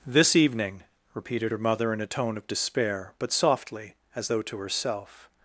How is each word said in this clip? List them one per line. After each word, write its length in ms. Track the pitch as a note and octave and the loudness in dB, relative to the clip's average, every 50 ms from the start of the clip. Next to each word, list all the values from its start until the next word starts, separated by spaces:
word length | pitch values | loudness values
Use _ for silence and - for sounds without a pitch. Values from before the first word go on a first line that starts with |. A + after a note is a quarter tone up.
| _ | _
"This 280 | C3 B2 D3 D#3+ - - | 4 4 4 6 6 6
evening!" 480 | F3 D#3 C#3+ A#2+ A2+ G#2 G2 G2 F#2 - _ _ _ _ _ _ | 6 6 6 2 -2 -4 -4 -6 -12 -18 _ _ _ _ _ _
repeated 400 | G#2+ G2 - B2 A2+ A2+ A2 | -10 -6 -4 -4 -2 -2 -2
her 80 | A2+ | -2
mother 340 | G#2 A2 A2+ A2+ A2 A#2 A2+ | 0 2 0 2 2 0 -2
in 80 | A2 G#2+ | 0 -2
a 60 | G#2+ | -4
tone 320 | G#2 - - B2 A2+ A2 | -4 -4 -2 -2 -2 -4
of 80 | G#2+ - | -6 -6
despair, 680 | - G2+ - - - - C3+ A#2 G#2 G2+ F#2+ F#2 - _ | -6 -4 -4 -4 -2 0 0 0 0 -2 -4 -8 -12 _
but 140 | _ B2+ B2 | _ -4 -2
softly, 640 | - - - D#3 C3+ B2 - - A#2 G#2+ A2 G2 - _ _ _ _ | 0 2 4 4 4 4 0 -12 -14 -14 -14 -16 -20 _ _ _ _
as 140 | A#2+ G#2+ | -8 -2
though 160 | - A#2+ A2 | -2 -2 -2
to 160 | G#2+ - - | -2 -4 -8
herself. 720 | G2+ G2 F#2+ - - - C3 G#2+ G2+ G2+ - - - - _ _ _ | -8 -6 -4 -4 -2 -2 -2 -4 -4 -8 -14 -20 -20 -20 _ _ _